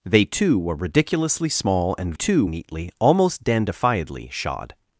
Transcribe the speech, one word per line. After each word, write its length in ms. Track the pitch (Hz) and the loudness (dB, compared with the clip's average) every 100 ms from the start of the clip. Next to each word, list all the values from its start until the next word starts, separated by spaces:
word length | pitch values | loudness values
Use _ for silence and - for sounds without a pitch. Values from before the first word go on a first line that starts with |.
They, 220 | - 107 | 4 2
too, 320 | 101 - 196 107 | 2 0 2 2
were 180 | 85 | 0
ridiculously 720 | 76 90 147 151 165 160 - 160 | -4 0 0 0 -2 -2 -2 -4
small 460 | - 101 92 87 - | -2 0 0 0 -2
and 140 | 90 | -6
too 320 | 78 - 185 | -4 0 2
neatly, 460 | 95 82 - 80 87 _ | 2 -2 -8 -8 -8 _
almost 440 | 120 185 185 - | 4 4 2 0
dandifiedly, 880 | - 113 104 - 123 107 73 67 60 | 0 0 0 0 0 0 -4 -10 -10
shod. 440 | - - 57 53 - _ | -8 -6 -8 -10 -18 _